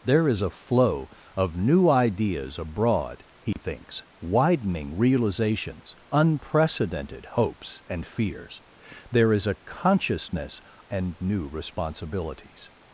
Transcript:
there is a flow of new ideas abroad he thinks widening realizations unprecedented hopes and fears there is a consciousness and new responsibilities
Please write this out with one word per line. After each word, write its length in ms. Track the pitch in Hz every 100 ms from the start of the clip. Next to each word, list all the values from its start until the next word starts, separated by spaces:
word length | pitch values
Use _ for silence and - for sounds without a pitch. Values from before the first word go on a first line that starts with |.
there 240 | - 151 160
is 140 | 104
a 80 | 95
flow 600 | - - 123 123 73 65 - -
of 220 | - 95 85
new 300 | 107 175 180
ideas 680 | 131 120 92 107 78 65 69
abroad 680 | 78 78 117 95 64 62 - -
he 200 | - 98
thinks 480 | - 76 - - - -
widening 760 | 85 107 147 165 101 85 71 82
realizations 1000 | 123 131 110 95 107 110 - - - - -
unprecedented 1120 | 143 160 151 - 156 160 - 98 80 69 64 -
hopes 500 | - 101 - - -
and 220 | - 90 78
fears 540 | - 104 76 - - - - - - -
there 220 | 117 113
is 120 | 107
a 120 | 101 92
consciousness 1040 | - - 180 196 - 90 - 82 67 - - - -
and 260 | 98 92 80
new 280 | 92 101 71
responsibilities 1200 | 78 - - 80 80 80 95 80 73 - - - _ -